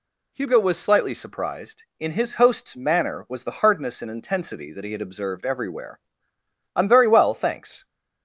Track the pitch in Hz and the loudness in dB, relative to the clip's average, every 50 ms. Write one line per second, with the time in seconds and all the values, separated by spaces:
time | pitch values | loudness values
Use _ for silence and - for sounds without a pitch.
0 | _ _ _ _ _ _ _ - 269 233 247 226 202 185 170 - - - 208 202 | _ _ _ _ _ _ _ -8 -2 2 4 4 4 4 0 0 2 4 4 4
1 | 107 135 117 - - 107 - - 92 78 71 76 92 - - _ _ _ _ _ | 2 -2 -6 -6 -8 -10 -6 -4 -4 -4 -4 -8 -12 -16 -18 _ _ _ _ _
2 | 156 160 151 196 240 233 - - 247 254 233 - - - - 127 127 143 165 180 | -8 -6 -2 -2 -4 -4 4 4 6 6 6 2 -6 -8 -10 -4 0 2 2 2
3 | 147 101 76 85 104 _ 127 120 - 120 - - - 214 202 156 143 123 - - | 0 -2 -4 -8 -8 _ -10 -6 -6 -8 -2 4 4 4 4 4 -4 -8 -6 -6
4 | 117 113 110 117 - - 196 185 170 - - 78 73 73 78 95 98 104 107 101 | -8 -8 -8 -10 -6 -4 -6 -4 -4 -6 -8 -10 -10 -12 -10 -10 -8 -8 -6 -6
5 | 104 92 92 101 101 98 92 92 107 127 131 123 117 95 80 73 62 50 - _ | -6 -8 -6 -6 -4 -4 -4 -4 -4 -6 -4 -4 -4 -6 -6 -8 -10 -12 -16 _
6 | _ _ _ _ _ _ _ _ _ _ _ _ _ _ _ - 196 190 233 254 | _ _ _ _ _ _ _ _ _ _ _ _ _ _ _ -2 2 4 4 4
7 | 247 220 220 208 127 101 113 - - 156 82 - - - - - _ _ _ _ | 6 6 6 6 6 4 2 0 -2 -4 -4 -4 -12 -18 -18 -18 _ _ _ _
8 | _ _ _ _ | _ _ _ _